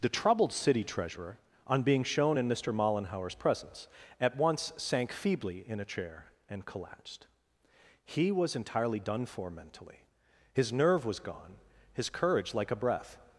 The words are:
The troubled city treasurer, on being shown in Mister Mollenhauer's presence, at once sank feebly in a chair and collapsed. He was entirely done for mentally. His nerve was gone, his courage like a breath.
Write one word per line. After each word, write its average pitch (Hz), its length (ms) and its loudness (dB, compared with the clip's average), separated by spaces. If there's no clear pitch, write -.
The 123 80 2
troubled 214 420 4
city 120 320 4
treasurer, 87 560 -6
on 131 160 4
being 135 200 4
shown 147 360 2
in 123 100 2
Mister 120 240 0
Mollenhauer's 104 640 0
presence, - 540 -2
at 127 200 0
once 156 400 0
sank 123 340 -2
feebly 101 560 -2
in 110 100 -4
a 101 80 -6
chair 82 460 -8
and 98 180 -10
collapsed. - 640 -14
He 180 300 0
was 175 240 0
entirely 113 420 0
done 104 280 -2
for 92 240 -8
mentally. 82 500 -16
His 117 180 2
nerve 151 320 4
was 104 160 -2
gone, 90 380 -12
his - 160 -4
courage 185 460 2
like 104 180 0
a 120 40 2
breath. 110 440 -2